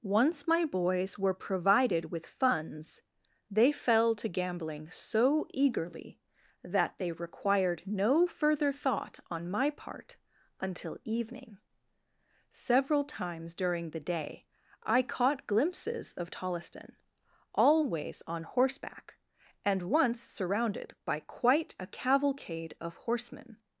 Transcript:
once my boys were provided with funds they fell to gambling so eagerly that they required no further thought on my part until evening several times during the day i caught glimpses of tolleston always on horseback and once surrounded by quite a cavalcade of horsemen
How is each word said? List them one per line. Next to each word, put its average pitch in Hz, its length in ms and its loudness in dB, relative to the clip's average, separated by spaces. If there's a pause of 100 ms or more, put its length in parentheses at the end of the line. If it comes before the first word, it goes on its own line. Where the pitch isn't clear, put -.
once 226 440 2
my 330 180 2
boys 185 540 0
were 190 140 2
provided 190 760 2
with 165 160 -4
funds 160 760 -2 (480)
they 220 200 6
fell 226 440 2
to 226 120 -6
gambling 165 640 -4
so 269 640 2
eagerly 214 680 -2 (440)
that 180 340 0
they 175 140 -2
required 180 720 0
no 214 400 2
further 302 480 0
thought - 460 -4 (100)
on 170 220 -4
my 247 180 0
part - 480 -10 (420)
until 180 440 -4
evening 220 540 -4 (920)
several 277 540 2
times 170 500 -6
during 170 380 -2
the 160 80 -6
day 160 460 -4 (360)
i 254 220 4
caught 262 440 0
glimpses 247 640 0
of 170 180 -6
tolleston - 640 -6 (580)
always 233 720 2
on 165 160 -4
horseback - 760 -2 (460)
and 196 200 2
once 233 360 2
surrounded 202 760 -2 (100)
by 151 140 0
quite - 600 0
a 185 60 -6
cavalcade 262 960 -2
of 165 140 -6
horsemen - 640 -4 (240)